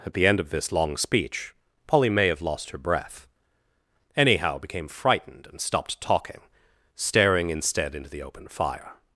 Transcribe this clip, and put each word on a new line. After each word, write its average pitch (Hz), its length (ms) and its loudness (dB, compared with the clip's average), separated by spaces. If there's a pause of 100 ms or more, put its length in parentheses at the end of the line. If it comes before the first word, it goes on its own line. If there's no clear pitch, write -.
At - 100 -10
the 90 100 4
end 98 140 6
of 78 100 -4
this 78 220 -4
long 78 260 0
speech - 560 -2 (320)
Polly 135 240 4
may 101 180 4
have 80 140 0
lost 78 300 -6
her 76 80 -12
breath. - 480 -4 (880)
Anyhow, 90 400 2
became 80 300 -10
frightened - 600 -2
and - 140 -14
stopped - 400 -4
talking, - 400 -2 (540)
staring 92 560 2
instead 78 420 -2
into 71 160 -12
the 71 140 -10
open 69 240 -16
fire. - 480 -4 (200)